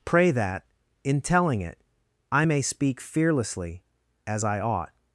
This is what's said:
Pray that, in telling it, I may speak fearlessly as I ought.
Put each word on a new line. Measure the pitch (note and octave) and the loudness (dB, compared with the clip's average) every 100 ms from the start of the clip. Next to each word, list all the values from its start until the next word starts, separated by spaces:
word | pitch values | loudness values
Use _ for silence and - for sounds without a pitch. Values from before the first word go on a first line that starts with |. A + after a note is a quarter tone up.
Pray | - E3+ F3+ | 2 4 4
that, | B2 G2 F#2 _ _ _ _ | 2 -2 -4 _ _ _ _
in | C#3 C#3+ | -2 -2
telling | - F3 F3 A2 | 2 2 2 -2
it, | E2+ - _ _ _ _ _ | -4 -10 _ _ _ _ _
I | C3+ | 2
may | D#3+ C#3+ | 2 2
speak | B2+ - C#3 B2+ | -2 -2 -2 -2
fearlessly | - D#3 D#3+ D3 G#2+ - E2+ F2 _ _ _ _ - | -4 0 2 2 -2 -6 -8 -10 _ _ _ _ -6
as | G#2+ | -4
I | G#2+ G#2 | -2 -2
ought. | A2 G2 D#2+ _ _ | -2 -2 -4 _ _